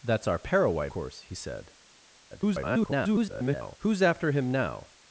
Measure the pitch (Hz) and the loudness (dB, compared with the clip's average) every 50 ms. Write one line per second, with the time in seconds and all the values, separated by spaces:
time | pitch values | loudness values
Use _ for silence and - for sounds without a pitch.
0 | - 117 113 107 - 107 87 80 - - 180 196 180 117 85 78 73 71 - 90 | 2 2 0 2 2 0 0 0 0 2 2 4 4 4 2 0 -2 -2 -4 -6
1 | 73 65 - - - - 95 - - 78 62 50 50 - - - - - - - | -8 -8 -10 -14 -14 -12 -12 -10 -8 -8 -10 -10 -12 -16 -20 -20 -20 -20 -20 -20
2 | - - - - - - - - - 214 196 - - - 123 226 214 - 139 139 | -20 -20 -20 -20 -20 -20 -8 -2 0 0 0 0 0 0 0 0 2 2 0 0
3 | 110 190 220 202 233 196 - - 123 131 143 127 - 50 - - - 208 220 180 | 2 2 2 2 0 0 -2 -4 -2 -2 -2 -2 -4 -10 -12 -4 -2 0 2 4
4 | 196 170 165 - - 156 139 143 131 127 127 135 120 76 57 50 - - - - | 4 4 4 2 0 0 2 2 0 2 0 0 0 -2 -4 -8 -14 -18 -20 -20
5 | - - | -20 -20